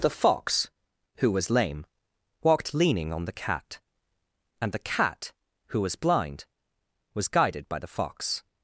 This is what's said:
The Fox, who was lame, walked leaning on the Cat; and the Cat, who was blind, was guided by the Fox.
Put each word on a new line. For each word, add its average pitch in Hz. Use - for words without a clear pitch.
The 151
Fox, -
who 123
was 95
lame, 80
walked 160
leaning 113
on 85
the 87
Cat; -
and 107
the 107
Cat, -
who 110
was 95
blind, 113
was 104
guided 95
by 76
the 71
Fox. -